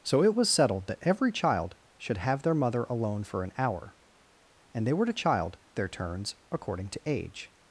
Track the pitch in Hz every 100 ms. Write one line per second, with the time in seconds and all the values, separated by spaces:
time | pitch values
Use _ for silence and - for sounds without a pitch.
0 | - 135 202 220 220 - 131 95 95 -
1 | 165 202 262 - 165 98 82 - _ _
2 | - 104 127 139 165 160 127 120 117 120
3 | 110 104 104 98 92 - 131 92 - -
4 | _ _ _ _ _ _ _ 120 113 165
5 | 233 226 170 113 82 - _ - 95 -
6 | 90 90 101 - _ 165 - 92 98 -
7 | - 127 82 - - _ _